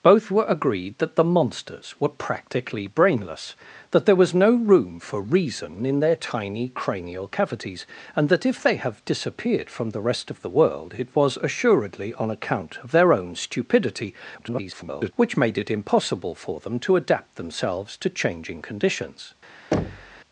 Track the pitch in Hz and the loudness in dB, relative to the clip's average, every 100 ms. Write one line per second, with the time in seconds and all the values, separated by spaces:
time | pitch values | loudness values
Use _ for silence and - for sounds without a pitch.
0 | 170 214 214 196 226 165 147 98 90 123 | 8 6 6 -2 0 0 0 -2 -6 -4
1 | 160 - 165 175 127 - - - - - | -2 2 4 4 2 -2 -14 -16 -16 -4
2 | 143 _ - 120 _ 127 123 110 98 151 | -4 _ -6 -6 _ -6 -4 -8 -4 4
3 | 190 131 92 78 - - - - - 165 | 4 4 -2 -12 -14 -18 -20 -20 2 4
4 | - 185 180 175 202 240 220 185 90 85 | 6 6 6 6 4 4 6 6 6 -10
5 | - 104 101 180 151 - 80 87 131 143 | -6 -6 0 2 0 -6 -10 -4 -2 2
6 | 156 160 - 117 101 107 127 - - 98 | 2 0 -2 -4 -4 -4 -6 -4 -4 -4
7 | 87 90 98 - 202 113 107 90 - - | -6 -8 -6 -4 -2 -4 -8 -12 -16 -20
8 | - - 147 175 262 - 277 147 127 104 | -8 -2 2 2 2 0 0 0 -4 -6
9 | - - - - 240 127 78 - 113 107 | -4 -4 -4 -6 -2 -2 -4 -6 -6 -2
10 | 110 - - - 92 123 147 71 82 - | -2 -4 -6 -10 -2 2 2 2 -10 -10
11 | 127 151 143 - 147 - 247 180 101 - | -2 2 0 0 -6 0 2 2 0 -8
12 | 101 - 113 110 - 120 82 - 120 165 | -10 -4 -4 -4 -4 -4 -4 -14 0 4
13 | 180 120 90 82 - - 117 240 135 - | 6 4 0 -10 -8 -6 2 2 2 -6
14 | 104 - - - - 120 95 - 85 71 | -10 -12 -20 -16 -8 -8 -8 -12 -12 -6
15 | 95 - 240 - 120 101 - 107 - 226 | -4 0 0 2 0 0 -2 -4 2 0
16 | - 101 90 80 - 80 98 120 - 180 | 2 -4 -6 -8 -8 -8 -6 -4 2 0
17 | - 151 - - 85 - 110 90 104 - | 2 -4 -4 -12 -10 -6 -4 -4 -8 -8
18 | - - 120 82 82 80 - 104 190 - | -6 -2 -4 -4 -12 -12 -10 -2 -2 -2
19 | 73 - - _ - - - - - - | -8 -12 -20 _ -20 -20 -4 -2 -2 -12
20 | - - - | -20 -20 -20